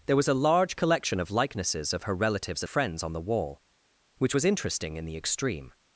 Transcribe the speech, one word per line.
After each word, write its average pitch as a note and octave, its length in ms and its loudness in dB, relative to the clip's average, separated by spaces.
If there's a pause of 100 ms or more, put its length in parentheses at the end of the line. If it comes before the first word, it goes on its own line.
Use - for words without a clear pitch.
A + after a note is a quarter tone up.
There C#3 80 4
was C#3+ 120 4
a D3 60 2
large D#3 420 4
collection E3 440 2
of F2 120 -2
likenesses G2 600 -2
of F2+ 100 -4
her G2+ 120 0
relatives F#2+ 500 -2
friends F#2 360 -2
on D#2+ 100 -4
the D#2+ 80 -4
wall, E2+ 400 -2 (580)
which C3 160 2
was C#3 120 2
interesting F2 520 0
in D#2+ 80 -6
the D#2+ 120 -6
extreme. D#2 560 -4 (240)